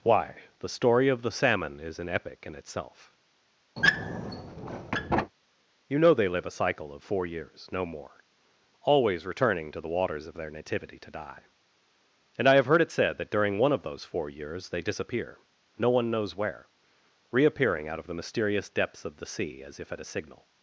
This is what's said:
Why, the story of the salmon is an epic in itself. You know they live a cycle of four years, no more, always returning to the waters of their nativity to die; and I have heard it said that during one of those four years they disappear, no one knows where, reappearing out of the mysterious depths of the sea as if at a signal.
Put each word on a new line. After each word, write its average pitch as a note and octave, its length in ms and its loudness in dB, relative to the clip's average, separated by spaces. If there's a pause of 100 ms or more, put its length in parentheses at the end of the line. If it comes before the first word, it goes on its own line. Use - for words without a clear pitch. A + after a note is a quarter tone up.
Why, G2 340 4 (220)
the - 100 -8
story B2+ 400 4
of B2 120 0
the A#2+ 100 -2
salmon F2+ 480 0
is D#2+ 200 -10
an F2 100 -6
epic - 380 -6
in D#2+ 80 -12
itself. - 600 -12 (2750)
You C#3 100 2
know E3 140 8
they G#2+ 160 4
live F2 160 0
a E2+ 60 -6
cycle E2 420 -2
of D2 100 -16
four F#2+ 220 0
years, E2 480 -10
no F#2 120 0
more, D#2 380 -12 (600)
always A2+ 420 4
returning F2+ 480 0
to E2 80 -8
the D#2 80 -8
waters D#2+ 380 -2
of D#2 80 -16
their D#2 140 -8
nativity D#2 500 -8
to - 120 -20
die; D2+ 300 -14 (1000)
and A#2 80 4
I C3+ 80 10
have C3 120 8
heard E3 140 6
it - 120 0
said F2 260 2
that - 160 -6
during G#2 280 2
one C#3 120 4
of G2+ 100 0
those C#2+ 220 -10
four D#2 260 -4
years D2+ 400 -10
they F2 120 -4
disappear, F#2+ 560 -6 (400)
no A#2 120 2
one A#2 220 2
knows G#2 240 -2
where, F2 320 -6 (640)
reappearing A#2+ 560 2
out D#2+ 120 -6
of - 80 -14
the E2+ 120 -6
mysterious G#2 480 -2
depths - 380 -4
of D2+ 100 -10
the - 100 -12
sea C2+ 380 -8
as C#2+ 160 -16
if E2+ 100 -12
at E2 120 -10
a - 80 -14
signal. D2+ 380 -10 (160)